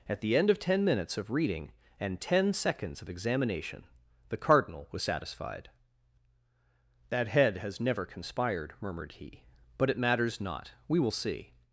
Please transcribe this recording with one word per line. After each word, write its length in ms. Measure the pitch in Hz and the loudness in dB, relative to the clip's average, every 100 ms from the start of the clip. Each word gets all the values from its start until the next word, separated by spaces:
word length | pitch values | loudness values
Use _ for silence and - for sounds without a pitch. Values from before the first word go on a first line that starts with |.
| - | -6
At 140 | 104 | -4
the 140 | 107 | 2
end 140 | 123 208 | 4 4
of 100 | 190 | 2
ten 240 | 170 190 | 2 2
minutes 340 | 196 117 82 - | 4 2 0 -4
of 120 | 107 | -2
reading 440 | 135 147 80 73 - _ _ | 0 0 -2 -6 -16 _ _
and 200 | 101 92 | -4 -4
ten 340 | - 180 196 | 2 2 4
seconds 480 | 196 - - 92 71 | 2 -2 -2 -6 -8
of 80 | 90 | -10
examination, 760 | 90 110 131 123 87 - - - - _ _ - | -4 -2 0 0 -2 -6 -12 -16 -20 _ _ -8
the 80 | 113 | -6
cardinal 500 | - 151 - 80 73 | 6 6 6 -10 -8
was 120 | 87 | -4
satisfied. 680 | - 78 - - 57 50 - _ _ _ _ _ _ _ _ _ _ _ _ _ _ | -2 -2 -4 -10 -8 -8 -14 _ _ _ _ _ _ _ _ _ _ _ _ _ _
"That 180 | 123 110 | -2 2
head 300 | 143 127 90 | 6 6 4
has 240 | 104 - | -8 -2
never 240 | 120 110 | -2 0
conspired," 720 | 90 - 85 - 123 90 76 - | -4 -10 -8 -2 -2 -2 -4 -8
murmured 320 | 101 85 80 | -8 -8 -10
he, 300 | - 73 - - - - - | -12 -16 -16 -20 -20 -20 0
"but 140 | 131 | 0
it 80 | 117 | 2
matters 400 | 123 120 117 - | 2 2 2 -2
not; 320 | 98 76 - - - | -6 -6 -10 -20 0
we 140 | 170 | 2
will 100 | 120 | 2
see." 420 | - 113 80 - _ _ | 0 -4 -6 -10 _ _